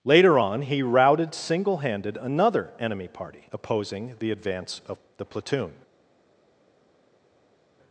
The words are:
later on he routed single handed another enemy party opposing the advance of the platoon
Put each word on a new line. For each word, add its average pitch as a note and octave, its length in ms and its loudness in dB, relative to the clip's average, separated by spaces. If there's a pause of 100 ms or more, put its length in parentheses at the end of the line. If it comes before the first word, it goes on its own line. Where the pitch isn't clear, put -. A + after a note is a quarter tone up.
later D#3+ 360 8
on G#2+ 240 0
he C#3 200 -2
routed C3+ 520 4
single F#3+ 440 -4
handed G#2 380 -4
another C#3+ 640 0
enemy G2+ 300 -6
party - 420 -16
opposing G#2+ 680 -6
the A2+ 120 -4
advance F#2 560 -6
of G2 120 -10 (180)
the G2+ 80 -10
platoon G#2 520 -6 (2250)